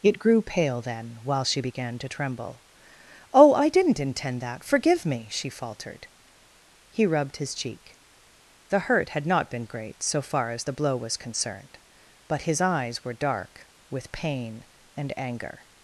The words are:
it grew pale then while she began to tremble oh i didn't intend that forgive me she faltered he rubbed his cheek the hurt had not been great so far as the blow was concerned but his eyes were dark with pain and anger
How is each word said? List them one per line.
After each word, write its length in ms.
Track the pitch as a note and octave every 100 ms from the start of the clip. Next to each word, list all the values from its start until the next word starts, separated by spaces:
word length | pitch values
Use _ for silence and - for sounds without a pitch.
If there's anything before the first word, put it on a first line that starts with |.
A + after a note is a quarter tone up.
it 140 | G#3 G#3
grew 240 | A3 A3+
pale 400 | - F3+ D3+ A#2+
then 380 | A#2+ A2+ A#2 A#2
while 200 | A#2+ C#3
she 180 | C3 C#3+
began 380 | B2 - B2 A#2+
to 100 | C3+
tremble 560 | - C#3 A#2+ A2+ - - - - - - - -
oh 220 | C4+ D4 -
i 120 | D4
didn't 320 | F4+ F#4 -
intend 420 | C#3 B2 C#3 B2
that 200 | A#2+ B2
forgive 440 | - C#4 D#4+ F4 E3
me 200 | A#2+ A2
she 180 | - C3
faltered 560 | - A#2+ G#2+ - - - - - - - - _ _ _
he 160 | - G#3
rubbed 300 | D#3 C#3 -
his 180 | C#3+ -
cheek 420 | B2 F#2+ - - - - - - _ - _
the 160 | G3 -
hurt 240 | G#3 -
had 160 | D#3 D3
not 240 | F3+ -
been 160 | A#2+ A#2
great 380 | A#2 A2 -
so 180 | - D3+
far 300 | - D3 A#2
as 140 | A#2
the 100 | -
blow 240 | C3 D3 B2+
was 180 | A2+
concerned 640 | - A#2 A2 A#2 G2 - - - - - - -
but 140 | D3+
his 180 | - D3+
eyes 460 | F#3 E3 A#2+ A#2
were 80 | B2+
dark 560 | A#2 C#3+ A2 F2+ - - _ -
with 220 | C3+ -
pain 540 | - E3 C3+ A2+ A2 - _ - -
and 160 | C#3+
anger 500 | - B2+ A#2+ - - - _